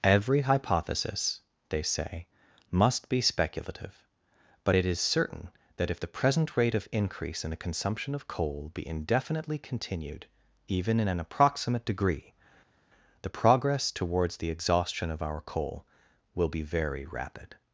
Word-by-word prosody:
'Every 100 Hz, +9 st, +6 dB
hypothesis,' 135 Hz, 0 st, +1 dB, 0.3 s
they 75 Hz, -, -2 dB
say, 85 Hz, +1 st, -2 dB, 0.5 s
'must 120 Hz, +8 st, +4 dB
be 125 Hz, -1 st, +1 dB
speculative, -, -, -1 dB, 0.6 s
but 95 Hz, -, +4 dB
it 95 Hz, 0 st, +5 dB
is 90 Hz, -2 st, 0 dB
certain -, -, +1 dB, 0.2 s
that -, -, -1 dB
if -, -, -3 dB
the -, -, -8 dB
present 155 Hz, +4 st, +2 dB
rate 120 Hz, -1 st, +4 dB
of 105 Hz, -, -1 dB
increase 105 Hz, -4 st, -2 dB
in 80 Hz, -, -5 dB
the 80 Hz, -, -6 dB
consumption 100 Hz, -, -3 dB
of 145 Hz, -, -8 dB
coal 75 Hz, -2 st, -4 dB
be -, -, -8 dB
indefinitely 130 Hz, -, -1 dB
continued, 90 Hz, -, -7 dB, 0.4 s
even 105 Hz, +5 st, +1 dB
in 105 Hz, -, +1 dB
an 90 Hz, -2 st, -1 dB
approximate 120 Hz, -, +3 dB
degree, 95 Hz, -, -1 dB, 0.9 s
the -, -, -6 dB
progress 135 Hz, +4 st, +4 dB
towards 90 Hz, -1 st, -1 dB
the 85 Hz, -, -3 dB
exhaustion 85 Hz, 0 st, +1 dB
of 80 Hz, 0 st, -6 dB
our 75 Hz, 0 st, -4 dB
coal -, -, -5 dB, 0.5 s
will 85 Hz, -2 st, +2 dB
be 80 Hz, +1 st, -4 dB
very 75 Hz, -3 st, -2 dB
rapid. -, -, -10 dB
95 Hz, 145 wpm, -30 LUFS, 80-125 Hz, 0.9 s, Every